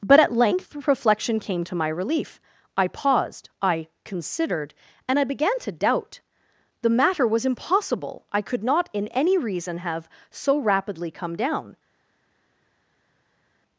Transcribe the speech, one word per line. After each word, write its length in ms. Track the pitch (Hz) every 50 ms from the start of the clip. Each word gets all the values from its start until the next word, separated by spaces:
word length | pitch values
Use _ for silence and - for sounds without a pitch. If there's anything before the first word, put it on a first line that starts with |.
| -
But 180 | 190 269 302
at 140 | 302 -
length 540 | - 226 240 208 339 370 - _ - 294 262
reflection 520 | - 269 - - 220 208 - - - 220 220
came 260 | - - 185 175 175
to 100 | - 185
my 140 | 170 160 156
relief. 500 | 156 165 185 233 330 294 - - - _ _ _ _ _ _ _ _
I 100 | - 190
paused; 640 | 175 - - - 277 262 190 127 92 - - _ - _ _
I 280 | - 190 170 165 156 _ _ _ _
considered; 680 | - 196 175 160 - - - 330 247 185 156 147 147 _ _ _ - _ _ _ -
and 100 | 262 285
I 60 | 277
began 340 | 226 277 214 294 370 523 508
to 120 | - 226
doubt. 480 | 170 147 196 220 254 190 - _ - - _ _ _ _ _ _ _ _ _ _ _ _
The 80 | - 226
matter 380 | 233 233 269 359 381 - 262
was 180 | 220 220 233 202
impossible. 800 | 262 254 - - - 339 427 - - 254 180 147 - - - _ _
I 100 | - 208
could 220 | 208 - 254 208
not 260 | 196 240 277 339 349 -
in 160 | - 208 208 -
any 280 | - 254 302 359 381
reason 420 | 370 254 220 190 175 170 180 170 175
have 300 | 165 175 160 165 165 _ - - - _
so 260 | - - - 285 277
rapidly 540 | 294 247 214 196 196 - - 160 160 170 165
come 240 | - - 170 165 170
down. 400 | 165 226 302 311 147 120 101 101 _ _ _ _ _ _ _ _ _ _ _ _ _ _ _ _ _ _ _ _ _ _ _ _ _ _ _ _ _ _ _ _ _ _ _ _ _ _ _ _